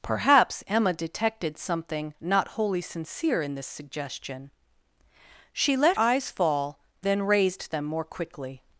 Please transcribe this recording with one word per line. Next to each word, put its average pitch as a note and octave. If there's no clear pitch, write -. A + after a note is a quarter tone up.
Perhaps A3
Emma G#3
detected E3
something D#3
not F#3+
wholly G3+
sincere F3
in C#3+
this C#3
suggestion. C#3
She -
let D#4
eyes A#3+
fall, D3
then G3
raised G3
them D3
more D#3
quickly. C3+